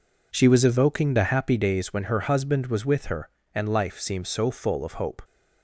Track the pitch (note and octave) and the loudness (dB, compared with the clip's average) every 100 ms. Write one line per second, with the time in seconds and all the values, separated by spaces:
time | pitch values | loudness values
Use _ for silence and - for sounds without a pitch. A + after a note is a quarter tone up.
0 | _ _ _ - C3 B2+ B2+ A#2+ C#3+ - | _ _ _ 4 6 6 6 4 2 2
1 | D3 B2 F#2+ C3 - A#2+ G2+ F#2+ F2+ G2+ | 0 2 2 0 0 0 0 0 -2 -6
2 | G2 A2 - C#3 C#3 C#3 B2 A2 B2 C#3+ | -2 -4 0 -2 0 -2 0 -4 0 -2
3 | - D#2+ - _ _ G#2+ G#2 A2 F#2 - | -2 -6 -8 _ _ -6 -2 0 -2 -6
4 | - F#2+ F2+ - A#2 - A2 D2 D#2 - | -6 -6 -4 -2 -2 -2 -4 -2 -6 -6
5 | E2 - - _ _ _ | -8 -8 -20 _ _ _